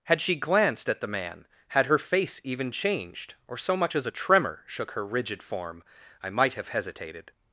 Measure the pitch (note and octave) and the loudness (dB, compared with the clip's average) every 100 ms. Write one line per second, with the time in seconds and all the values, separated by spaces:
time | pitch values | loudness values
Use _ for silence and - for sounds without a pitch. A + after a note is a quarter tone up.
0 | - E3 - D#3+ D3 G3 F#3+ A2+ - A2+ | 2 0 2 -2 2 4 4 0 -2 -2
1 | G#2+ G#2 F2 E2+ - _ _ C#3 C3+ D3 | -2 -4 -6 -10 -20 _ _ 2 4 2
2 | - F#3 F#3 - C3+ B2+ C3 - G3 F3+ | 4 0 0 -6 -6 -4 -4 -2 -2 -2
3 | F2 E2+ - - - A#2+ - F#3 E3+ D3+ | -6 -14 -16 -20 -12 -6 0 2 2 0
4 | A#2+ - - F#3+ A2+ D#2 - - A2 - | -2 -6 4 6 6 -6 -12 -8 -6 -6
5 | G2+ A#2+ A2 G2 - G2 E2+ E2 _ - | -2 -2 -2 -6 -6 -6 -6 -10 _ -20
6 | - - F#2+ G#2+ C3 G#2+ - - F#2 - | -20 -12 -4 2 2 2 -4 -4 -4 -10
7 | E2 E2 - _ _ | -12 -12 -16 _ _